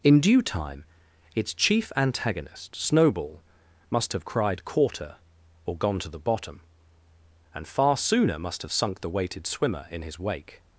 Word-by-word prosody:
In 145 0 +10
due 225 - +7
time, 75 - -6 0.5
its 110 - -1
chief 220 +2 +3
antagonist, 135 -2 -2
Snowball, 150 - +3 0.5
must 120 -1 0
have - - -5
cried 105 -5 -1
quarter - - -1 0.5
or 85 - -4
gone 100 +1 0
to 85 - -7
the 80 - -12
bottom; 100 +3 -3 0.9
and 80 +2 -10
far 140 - +3
sooner 225 - +3
must 85 0 -6
have - - -10
sunk - - 0
the - - -5
weighted 90 -1 -4
swimmer - - -2
in 85 -1 -8
his 80 0 -11
wake. 100 +2 -7
105 Hz, 155 wpm, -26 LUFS, -, 0.9 s, In